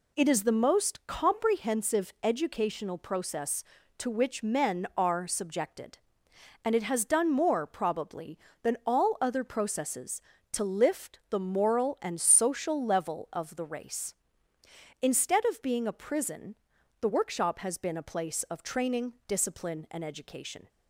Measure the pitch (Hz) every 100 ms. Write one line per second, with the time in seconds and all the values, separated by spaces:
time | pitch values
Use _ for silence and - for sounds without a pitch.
0 | _ - 294 247 214 220 247 392 - -
1 | - - 320 415 453 403 247 220 - 214
2 | 185 - 214 233 330 - 214 - 202 180
3 | - 185 180 151 143 - - - _ -
4 | 247 220 269 - 214 262 254 180 190 -
5 | 180 175 180 - 170 165 151 - - -
6 | _ _ _ - - - 233 226 214 254
7 | 208 311 339 269 349 196 147 - 185 165
8 | 143 - 160 160 - _ 233 233 - 254
9 | 403 - 254 262 226 233 208 - 147 -
10 | 127 - _ _ _ - 202 196 262 381
11 | - - _ 202 185 190 214 233 262 285
12 | 180 170 - - 233 277 - 302 233 185
13 | 170 156 - 175 160 165 156 151 - -
14 | - _ _ _ _ _ _ - - _
15 | 262 247 - 381 466 349 262 240 226 -
16 | - 302 269 160 190 220 _ _ _ _
17 | 220 247 440 - 175 - 190 170 180 165
18 | 151 175 165 - - 165 - 254 254 240
19 | 240 - - 190 - - 175 156 151 165
20 | 160 147 139 135 135 98 - _